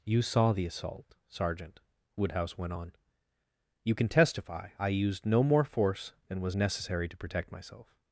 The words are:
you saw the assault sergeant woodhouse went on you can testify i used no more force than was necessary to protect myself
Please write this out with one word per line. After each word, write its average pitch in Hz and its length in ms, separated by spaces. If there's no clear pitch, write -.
you 113 180
saw 113 300
the 98 140
assault - 500
sergeant 85 520
woodhouse 87 420
went 87 160
on 85 220
you 113 100
can 113 140
testify 98 720
i 101 100
used 98 380
no 113 180
more 147 200
force 101 500
than 95 140
was 92 140
necessary 95 540
to - 100
protect - 340
myself - 460